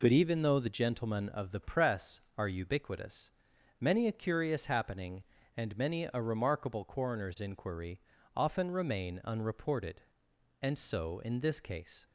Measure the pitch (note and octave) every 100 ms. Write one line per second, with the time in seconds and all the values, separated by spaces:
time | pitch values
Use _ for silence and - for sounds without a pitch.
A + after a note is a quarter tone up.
0 | A#2+ C3+ E3+ E3 D3+ C#3 A#2 - A#2+ A#2+
1 | A2+ G#2 G2+ - F#2+ G2 - - D#3 G2
2 | - - _ - G#2 F#2 F2+ C#3+ - G2
3 | G2+ - - _ _ _ _ _ B2+ G#3
4 | A#3 - - E3 D#3+ D3+ - A#2+ - F#2+
5 | F2+ F#2 - - _ - A2+ G2 C#3+ E3+
6 | E3+ B2 A2+ A2 B2+ D3 C3+ A2+ G2 -
7 | B2+ A#2 G2 F2 G2+ F#2+ G2 E2+ E2+ F2+
8 | _ _ _ - D3+ - F3+ F#3 E3+ G2+
9 | F2+ F2+ - A2+ A2 - - C3+ F2+ -
10 | _ _ _ _ _ _ C3+ D3 - F2+
11 | D#2+ F2+ A2+ A#2+ D3+ D3 - E2+ E2 -
12 | -